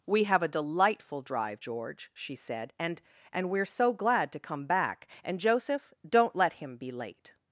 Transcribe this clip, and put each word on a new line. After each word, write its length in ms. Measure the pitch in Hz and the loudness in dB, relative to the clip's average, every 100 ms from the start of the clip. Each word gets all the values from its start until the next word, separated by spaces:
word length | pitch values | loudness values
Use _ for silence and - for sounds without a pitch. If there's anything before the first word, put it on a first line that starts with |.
"We 180 | - 214 | 4 2
have 200 | 208 185 | 6 4
a 40 | 165 | 4
delightful 720 | 156 151 170 196 - - 143 | -2 -2 4 2 2 -8 -10
drive, 400 | 127 127 107 104 | -4 -4 -4 -6
George," 520 | - 117 117 110 - | -8 -6 -8 -12 -16
she 220 | - - | -14 -12
said, 380 | 135 - 113 117 - | -10 -6 -6 -6 -6
"and 240 | 165 170 _ _ - | -4 -4 _ _ -8
and 180 | 180 185 | -4 -2
we're 160 | 196 | 0
so 280 | 196 - 240 | -2 2 2
glad 380 | 220 208 233 147 | 2 2 2 0
to 80 | 151 | -6
come 260 | - 147 | -8 -8
back; 420 | 139 185 131 - - - | 0 0 0 -4 -14 -12
and, 160 | - 180 | -6 0
Joseph, 540 | 220 240 - 285 - _ 156 | 2 2 0 -4 -6 _ 2
don't 280 | 233 233 | 4 4
let 180 | - 175 | 2 0
him 240 | - 143 123 | 0 -12 -10
be 140 | 127 | -8
late." 420 | 123 110 - - _ _ | -8 -10 -12 -20 _ _